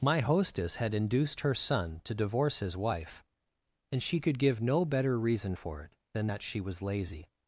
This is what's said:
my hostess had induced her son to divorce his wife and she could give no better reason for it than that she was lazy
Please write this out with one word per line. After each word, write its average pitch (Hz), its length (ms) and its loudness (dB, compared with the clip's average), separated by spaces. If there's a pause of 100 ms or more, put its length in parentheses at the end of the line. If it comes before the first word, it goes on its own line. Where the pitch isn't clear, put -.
my 147 180 4
hostess 123 560 0
had 110 180 0
induced 117 460 2
her 143 120 2
son 87 520 0
to 113 100 -4
divorce 113 420 2
his 90 180 -2
wife 92 480 -4 (680)
and 131 100 -2
she - 180 -2
could 147 200 0
give 131 200 4
no 131 240 2
better 135 360 2
reason 110 360 2
for 78 300 -6
it 78 140 -16 (180)
than 110 140 0
that 104 180 -2
she - 180 -4
was 92 220 -4
lazy 98 460 -2 (200)